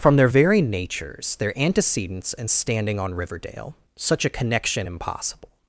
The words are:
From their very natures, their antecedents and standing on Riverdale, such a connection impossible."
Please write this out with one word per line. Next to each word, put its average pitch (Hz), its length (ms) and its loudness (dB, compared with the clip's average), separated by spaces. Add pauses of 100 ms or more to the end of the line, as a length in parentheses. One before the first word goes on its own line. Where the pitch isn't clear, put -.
From 143 140 8
their 135 140 8
very 160 340 6
natures, 90 720 -4
their 104 240 -2
antecedents 113 720 0
and 117 160 -8
standing 107 520 0
on 92 160 -4
Riverdale, 87 580 -8 (220)
such - 300 0
a 135 40 2
connection 113 580 -2
impossible." - 680 -8 (140)